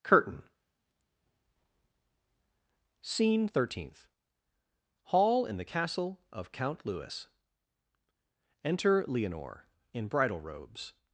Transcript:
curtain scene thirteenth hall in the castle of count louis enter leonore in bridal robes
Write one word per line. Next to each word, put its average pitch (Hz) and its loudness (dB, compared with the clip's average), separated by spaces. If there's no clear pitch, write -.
curtain - 4
scene 220 2
thirteenth 113 -4
hall 220 4
in 101 -6
the 90 -6
castle 180 -4
of - -12
count 139 -6
louis 85 -8
enter 185 2
leonore 87 -4
in 110 -4
bridal 117 0
robes 76 -14